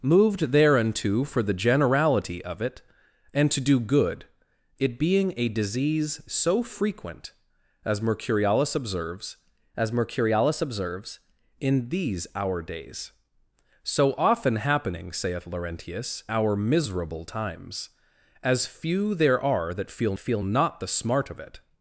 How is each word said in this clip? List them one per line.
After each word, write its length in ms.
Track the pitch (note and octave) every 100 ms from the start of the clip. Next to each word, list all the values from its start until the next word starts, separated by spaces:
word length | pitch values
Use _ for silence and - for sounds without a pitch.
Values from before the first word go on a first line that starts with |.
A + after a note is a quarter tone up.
Moved 500 | B2+ F3 A3 G3 C3
thereunto 720 | C#3+ D3+ C3+ A2+ - G#2 G#2+
for 200 | C#3 B2+
the 100 | G#2
generality 880 | F#2 A2 C3+ C3+ C3+ D#3+ A#2 - F2
of 180 | F2 F2
it, 200 | A#2+ - _ _ _ _ _
and 180 | C#3 D3
to 100 | -
do 180 | C3 C3+
good, 460 | A2 C#3 F2+ - - _ _ _ _ _
it 180 | C3+ A#2+
being 360 | D#3+ F#3+ F#3+ A#2+
a 100 | A#2+
disease 760 | G#2+ G2+ A#2 D3 D#3 D3+ - -
so 320 | - E3 G#3
frequent, 720 | A#3 - G#3+ - F2 D#2 - _ _ _ _ _
as 160 | G#2+ G#2
Mercurialis 760 | A2+ G#2 - G#2+ G2+ A2+ D3
observes 600 | D3+ A#2 F#2 E2 F#2 - - _ _ _ -
as 160 | A2
Mercurialis 680 | A#2+ A2+ - A2+ G#2+ C3+ D3+
observes, 580 | D3+ G#2+ F2+ F#2 G2 - _ _ _ _
in 300 | C3+ C3+ A#2+
these 380 | F#3 D#3+ F2+ -
our 260 | G2 G2 F2+
days; 520 | E2+ E2+ - - - _ _ _ _ _ _ _
so 300 | - - C#3
often 440 | C3 F3+ A#3 C3+ A2
happening, 540 | C3+ D3 G#2 E2+ F2+
saith 360 | - F#2 F2 F2
Laurentius, 760 | F2 F2 E2 - F2+ A#2 - -
our 300 | A2+ A2 G2+
miserable 680 | G#2 D#3+ C3 F2+ E2 D#2+
times, 640 | E2+ A2+ G#2+ E2+ F#2 - - _ _ _ _ _
as 220 | B2+ B2+ -
few 480 | - D#3+ F#3 G#3
there 280 | F#3 D3+ B2+
are 300 | C#3 A2 E2+
that 180 | F#2 F#2+
feel 240 | - A2+ G2
feel 220 | - A2
not 380 | G2 A#2+ D#3+ -
the 100 | F#2+
smart 440 | - A2+ C3+ -
of 80 | -
it. 220 | - - _ _